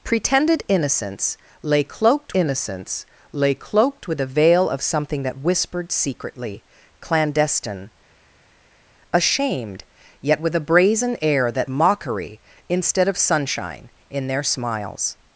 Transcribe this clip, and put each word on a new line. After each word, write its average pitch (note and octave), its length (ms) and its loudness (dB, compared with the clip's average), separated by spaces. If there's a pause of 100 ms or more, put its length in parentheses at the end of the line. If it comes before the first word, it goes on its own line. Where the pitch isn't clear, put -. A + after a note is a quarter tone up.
Pretended C#4+ 640 2
innocence C#3 680 0 (240)
lay D3 220 2
cloaked A#3 520 0
innocence C3 720 -2 (260)
lay C#3+ 240 2
cloaked A3 540 0
with B2 120 -2
a C#3 60 0
veil D#3+ 440 6
of C3+ 100 -4
something D3 440 -2
that C3 140 -4
whispered F3 540 -2
secretly, A#2+ 720 -6 (360)
clandestine, D3 920 0 (1200)
ashamed, C#3+ 720 -2 (360)
yet D3 200 0
with E3 140 -2
a E3 60 0
brazen G#3 600 2
air C#3 300 2
that B2 200 -2
mockery C3 720 -2 (280)
instead F3+ 400 0
of G3 100 -2
sunshine A#2+ 720 -4 (200)
in C3+ 160 -4
their C3+ 160 -2
smiles. A2 760 -4 (200)